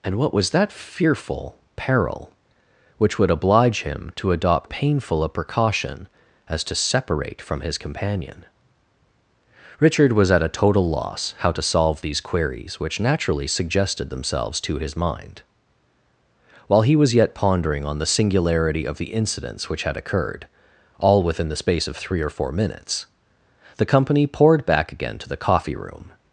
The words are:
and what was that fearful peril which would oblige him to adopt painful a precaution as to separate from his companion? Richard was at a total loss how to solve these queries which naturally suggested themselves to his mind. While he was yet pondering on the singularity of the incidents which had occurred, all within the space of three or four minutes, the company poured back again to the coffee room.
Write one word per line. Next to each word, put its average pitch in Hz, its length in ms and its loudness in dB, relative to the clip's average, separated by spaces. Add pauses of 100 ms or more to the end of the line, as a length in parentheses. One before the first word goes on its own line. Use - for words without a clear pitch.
and 95 120 -4
what 131 180 0
was 98 180 0
that 196 200 2
fearful - 840 -2 (180)
peril - 580 -2 (640)
which 107 200 2
would 92 140 4
oblige 104 520 4
him 76 320 -8
to 95 160 -2
adopt 85 380 0
painful 143 600 -2
a 78 60 -2
precaution 80 800 -2 (420)
as 80 140 -4
to - 120 -8
separate - 680 -4
from 71 200 -6
his 80 180 -6
companion? 95 680 -8 (1300)
Richard 147 340 6
was 101 180 4
at 85 120 6
a 78 60 0
total 101 380 2
loss - 520 -4
how 87 120 2
to - 120 -4
solve 80 380 0
these 76 200 -6
queries 80 580 -4
which 80 220 -6
naturally 98 460 -2
suggested 90 640 -2
themselves 65 520 -6
to 76 160 -4
his 73 200 -6
mind. 58 460 -6 (1200)
While 107 160 6
he 139 120 4
was 143 200 4
yet 110 200 4
pondering 80 500 0
on 73 140 -4
the 76 80 -2
singularity 82 760 0
of 73 140 -6
the - 140 -6
incidents 104 560 -6
which - 160 -6
had 76 120 -2
occurred, - 500 -4 (520)
all 98 240 6
within 82 260 0
the 78 80 -4
space 85 300 0
of 71 100 -8
three 87 240 -4
or 76 80 -2
four 67 220 -4
minutes, - 560 -4 (680)
the 104 100 2
company 143 400 4
poured 151 380 4
back 76 280 0
again 58 260 -6
to - 100 -16
the 69 80 -6
coffee 90 400 0
room. - 360 -16 (200)